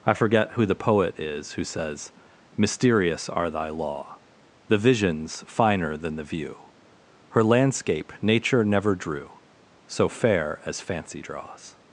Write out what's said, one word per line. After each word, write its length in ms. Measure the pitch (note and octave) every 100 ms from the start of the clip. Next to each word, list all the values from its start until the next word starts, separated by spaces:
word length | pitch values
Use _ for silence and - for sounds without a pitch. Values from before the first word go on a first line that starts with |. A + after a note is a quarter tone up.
I 100 | -
forget 400 | - A2+ A2 G#2+
who 120 | -
the 80 | G#2
poet 440 | F#2 - G#2 F2 -
is 340 | D#2 D2 D2+
who 100 | -
says 480 | E2 - D#2+ D2+ - - - - _ -
"Mysterious 720 | G#2 - B2+ A2 F2 D#2 -
are 200 | - E2+
thy 200 | D#2 D#2
law; 500 | D#2 D2+ C#2+ - - _ _ _ _ -
The 100 | G#2+
vision's 680 | A#2+ A#2 G2 D#2 D#2 -
finer 520 | - - A2+ G2+ D#2+ D2+
than 180 | E2
the 80 | D#2
view; 480 | D2+ E2+ C#2 - - _ _ _ _ _ _
Her 140 | A#2
landscape 720 | A2 A#2+ C3+ - - D#2+ - -
Nature 440 | G2+ A2+ - B2+
never 300 | G#2 G2+ G#2
drew 440 | F#2+ F2 C#2+ C#2 - _ _ _ _
So 240 | _ - F#2
fair 520 | - A#2+ F#2 D2+ D#2+
as 160 | - D2+
Fancy 400 | - E2+ - D#2
draws." 600 | - D2 - - - - _